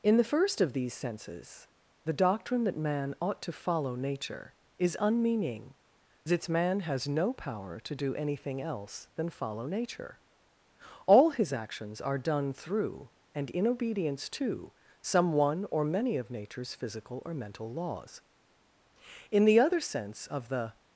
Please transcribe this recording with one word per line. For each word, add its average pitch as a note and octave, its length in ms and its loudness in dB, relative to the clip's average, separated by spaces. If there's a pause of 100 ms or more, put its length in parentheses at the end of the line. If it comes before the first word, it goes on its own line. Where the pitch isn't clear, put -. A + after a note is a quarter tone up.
In G#3+ 140 8
the A#3+ 60 6
first E4 380 2
of C#3+ 120 4
these B2+ 220 -2
senses, - 720 -10 (380)
the D#3 140 -2
doctrine G#3+ 440 2
that G#3 140 0
man C#3+ 440 0
ought F#3 220 -2
to - 80 -6
follow D#3 420 -2
nature C3+ 600 -6 (240)
is F3+ 200 2
unmeaning; G#3 760 0 (500)
since E3+ 240 0
man F3 300 2
has D3 280 -2
no D#3+ 260 0
power G#2+ 480 -8
to - 140 -8
do C3+ 200 -2
anything C#3+ 440 -4
else C3 540 -8
than E3 160 -4
follow A2+ 380 -6
nature; - 520 -6 (880)
all B3+ 240 10
his F3+ 240 0
actions A2 480 -8
are C#3 160 -2
done C#3+ 340 0
through, D#3+ 600 -4 (240)
and C#3+ 160 -4
in F#3 160 2
obedience G#3 600 -2
to, B2+ 440 -4 (300)
some F3 300 4
one D3+ 320 4
or D3+ 200 0
many F#3+ 320 0
of A#2 140 -6
nature's A#2+ 420 -8
physical A2+ 500 -8
or E3 120 -6
mental A2 340 -8
laws. B2 540 -8 (1040)
In G#3 160 6
the G#3+ 140 10
other E4 220 4
sense G#2+ 440 -6
of B2 240 -6
the A#2+ 240 -4 (220)